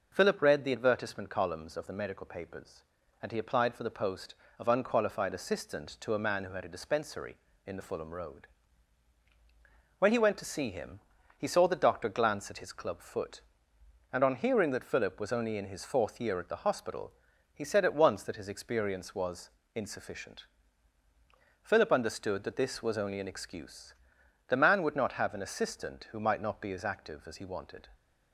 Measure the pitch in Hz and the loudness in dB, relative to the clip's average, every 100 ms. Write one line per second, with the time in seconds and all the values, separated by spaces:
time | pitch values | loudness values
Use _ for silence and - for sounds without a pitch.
0 | _ - 202 196 143 143 135 117 127 120 | _ 4 4 6 6 6 2 4 4 4
1 | 113 - 98 - 92 80 80 85 - 95 | 0 -8 -4 0 0 0 -6 -10 -8 -6
2 | 101 95 92 90 82 76 - - _ _ | -6 -8 -10 -12 -12 -14 -16 -20 _ _
3 | _ _ 107 113 107 127 120 - 117 - | _ _ -8 -6 0 2 2 0 -8 -2
4 | 104 92 - - - - 117 123 120 120 | -4 -4 -12 -18 -20 -2 2 2 4 2
5 | 104 - 95 92 - 208 - 87 73 - | 2 0 -2 -2 -4 -4 -4 -10 -10 -10
6 | - 104 107 98 92 92 87 87 - 151 | -2 0 0 -2 -4 -8 -10 -14 -2 -2
7 | 151 - 64 - _ _ - 95 - 87 | -2 -10 -10 -14 _ _ -10 -10 -8 -8
8 | 80 85 80 67 - _ _ _ _ _ | -6 -8 -10 -12 -20 _ _ _ _ _
9 | _ _ _ _ _ _ _ _ _ _ | _ _ _ _ _ _ _ _ _ _
10 | 202 240 214 196 - - 127 90 64 95 | 4 6 4 2 -8 -4 -4 -6 -10 -14
11 | _ _ _ _ 139 175 180 165 127 110 | _ _ _ _ 2 4 6 6 4 4
12 | 113 101 113 101 - 104 - - 95 87 | -4 2 2 2 -6 -12 -14 -8 -8 -8
13 | - 117 - - _ _ _ _ - _ | -6 -6 -6 -10 _ _ _ _ -20 _
14 | _ 127 135 123 240 254 160 127 - 143 | _ 2 2 2 2 4 4 0 0 2
15 | 98 - 104 120 113 107 98 95 - 135 | 2 -2 -2 -2 -2 -4 -6 -10 -2 0
16 | 104 - 113 92 85 - 208 - - - | 0 0 -2 -2 -4 -2 -2 -2 -8 -8
17 | 50 _ _ _ _ - 147 208 185 147 | -12 _ _ _ _ -14 2 2 2 6
18 | 156 101 - 110 98 101 - 117 101 92 | 6 6 -6 -8 -10 -10 -4 -2 0 -4
19 | - 101 90 85 - _ _ 113 101 - | -6 -4 -4 -4 -16 _ _ -8 -8 -10
20 | - - - - - _ _ _ _ _ | -12 -14 -14 -18 -20 _ _ _ _ _
21 | _ _ _ _ _ _ - 226 214 143 | _ _ _ _ _ _ 2 4 6 4
22 | 113 - 110 98 110 - 131 - 113 107 | 2 -2 -2 -2 -2 -2 -2 0 -2 0
23 | 101 98 98 90 - 87 67 - - - | -2 -4 -6 -10 -10 -12 -12 -18 -20 -20
24 | _ _ _ _ _ 127 160 196 151 143 | _ _ _ _ _ 4 6 6 2 0
25 | 117 - 104 104 95 - 220 - 76 67 | 0 2 -2 -2 -8 -4 -4 -4 -10 -10
26 | - 110 107 101 107 - 104 92 104 95 | -12 -2 0 0 -2 -4 -6 -4 -4 -6
27 | - 73 - - 95 90 71 - - - | -10 -14 -14 -14 -10 -10 -10 -18 -20 -20
28 | _ _ _ | _ _ _